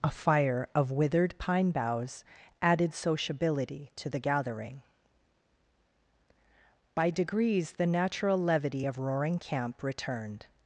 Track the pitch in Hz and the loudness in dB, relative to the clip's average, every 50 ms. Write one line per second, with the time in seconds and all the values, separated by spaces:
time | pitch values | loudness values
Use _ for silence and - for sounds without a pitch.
0 | - 147 - - - 170 151 151 143 135 123 123 131 - _ 156 139 127 135 139 | 0 -2 -2 0 2 4 4 4 4 2 0 -2 -4 0 _ 0 0 2 2 2
1 | 151 143 156 170 180 180 - _ - - 180 185 185 185 165 139 120 117 120 117 | 2 4 4 2 2 2 0 _ -2 0 2 2 2 2 2 0 0 0 0 -2
2 | 120 131 - - - - - - - - _ _ - 170 170 165 175 165 - - | -4 -6 -10 -16 -20 -20 -20 -20 -20 -20 _ _ 2 4 4 4 2 0 0 -2
3 | - 175 156 156 - - 151 135 170 160 151 139 127 - 143 147 143 - _ - | -2 -2 0 0 -2 -6 -2 0 0 0 2 0 -2 -4 -6 -12 -14 -16 _ -10
4 | - 147 127 139 - 143 143 143 131 123 113 110 107 123 131 139 _ _ _ _ | -8 -6 -6 -2 0 2 0 2 0 -2 -6 -6 -8 -10 -12 -16 _ _ _ _
5 | _ _ _ _ _ _ _ _ _ _ _ _ _ _ _ _ _ _ _ _ | _ _ _ _ _ _ _ _ _ _ _ _ _ _ _ _ _ _ _ _
6 | _ _ _ _ _ _ _ _ _ _ _ _ _ _ _ _ _ _ _ 165 | _ _ _ _ _ _ _ _ _ _ _ _ _ _ _ _ _ _ _ 0
7 | 165 175 165 185 180 160 202 214 233 233 214 185 165 - - - 175 170 170 175 | 0 2 2 0 -2 0 0 0 2 2 2 0 0 -2 -2 0 2 2 2 2
8 | 180 190 - - - 196 190 185 180 170 165 151 143 143 131 135 135 135 123 131 | 2 0 -2 -2 0 2 2 2 2 2 2 2 0 -2 -2 -2 -4 -4 -4 -4
9 | 131 135 135 139 147 156 175 170 - - 156 135 120 120 123 - - 139 127 - | -4 -2 -2 0 0 0 -2 -4 -4 -4 -2 -2 -2 -4 -6 -4 -6 -6 -4 -4
10 | - - 127 117 110 107 104 104 - - _ _ _ | -6 -4 -4 -4 -6 -8 -10 -12 -14 -20 _ _ _